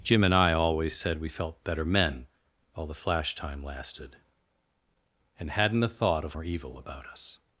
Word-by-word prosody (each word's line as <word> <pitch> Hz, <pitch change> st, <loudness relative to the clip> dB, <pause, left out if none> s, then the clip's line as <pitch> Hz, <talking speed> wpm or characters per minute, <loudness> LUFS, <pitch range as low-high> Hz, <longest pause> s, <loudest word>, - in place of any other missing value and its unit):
Jim 105 Hz, +3 st, +6 dB
and 95 Hz, -1 st, +6 dB
I 90 Hz, -3 st, +7 dB
always 80 Hz, -1 st, +1 dB
said 80 Hz, -2 st, -2 dB
we 80 Hz, -, -5 dB
felt 80 Hz, +1 st, -8 dB
better 80 Hz, -2 st, -3 dB
men 80 Hz, -9 st, +2 dB, 0.5 s
while 80 Hz, -2 st, -8 dB
the 80 Hz, -, -10 dB
flash 75 Hz, -, -1 dB
time 70 Hz, 0 st, -9 dB
lasted, 70 Hz, -1 st, -11 dB, 1.2 s
and -, -, -8 dB
hadn't 110 Hz, +2 st, +3 dB
a 115 Hz, -, +2 dB
thought 80 Hz, -9 st, 0 dB
of 75 Hz, -1 st, -10 dB
or 80 Hz, +1 st, -9 dB
evil 80 Hz, -7 st, -7 dB
about 65 Hz, -, -14 dB
us. -, -, -11 dB
80 Hz, 180 wpm, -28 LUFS, 75-90 Hz, 1.2 s, I